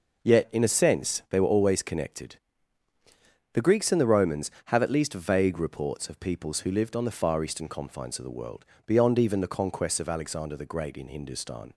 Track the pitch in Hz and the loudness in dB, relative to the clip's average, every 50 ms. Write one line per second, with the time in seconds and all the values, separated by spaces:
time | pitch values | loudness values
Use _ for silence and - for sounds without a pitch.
0 | _ _ _ _ _ 113 117 113 - - - 113 117 107 - - 175 160 110 69 | _ _ _ _ _ 6 6 6 6 2 0 2 2 2 4 4 4 4 4 2
1 | - - - - _ _ - 95 95 - 104 104 101 98 95 90 - - 85 82 | -2 -6 -6 -8 _ _ 0 2 2 4 4 4 4 2 2 0 -2 -4 -4 -6
2 | 71 - _ - 67 - - _ _ _ _ _ _ _ _ _ _ _ _ _ | -6 -6 _ -14 -16 -16 -18 _ _ _ _ _ _ _ _ _ _ _ _ _
3 | _ _ _ _ _ _ _ _ _ _ _ 123 120 165 202 220 - - 196 170 | _ _ _ _ _ _ _ _ _ _ _ 0 4 4 2 2 2 2 2 4
4 | 135 113 110 101 95 82 73 73 76 - - - _ - 120 120 117 - 131 147 | 6 6 6 6 4 2 0 -4 -6 -8 -12 -16 _ 0 2 2 2 2 2 0
5 | 151 - - 95 82 - 95 95 95 95 85 82 82 76 - - 73 71 - - | 0 0 -4 -8 -2 0 2 4 4 2 2 0 -4 -4 -4 -4 -4 -4 -4 -6
6 | - - - _ - 95 87 - - 78 76 - - 92 95 104 110 113 - 117 | -10 -14 -12 _ -6 -6 -6 -4 -6 -6 -6 -4 -4 -2 0 0 -2 -2 -4 -4
7 | 120 117 98 - - 85 80 80 80 73 - - 80 - - 76 71 67 - 71 | -4 -4 -4 -2 0 0 0 0 -2 -4 -6 -10 -10 -8 -8 -10 -10 -10 -10 -10
8 | 64 62 - - 64 64 60 60 58 58 50 - - _ - _ _ - 107 120 | -10 -10 -10 -10 -10 -10 -10 -10 -10 -10 -12 -14 -18 _ -20 _ _ 2 4 4
9 | 120 120 120 120 120 107 104 98 92 - - - 98 92 - - 90 80 - - | 6 6 4 4 2 2 2 0 -2 -2 -2 -4 -4 -4 -2 -4 -2 -2 -2 -4
10 | 82 82 82 80 78 - - 82 78 76 73 69 71 71 - 82 78 71 69 73 | -4 -4 -4 -6 -6 -6 -8 -8 -6 -6 -8 -10 -10 -8 -6 -6 -6 -6 -8 -12
11 | 67 67 67 76 73 65 65 - - - 64 57 53 64 - | -14 -12 -10 -10 -10 -10 -10 -10 -10 -10 -12 -12 -12 -14 -18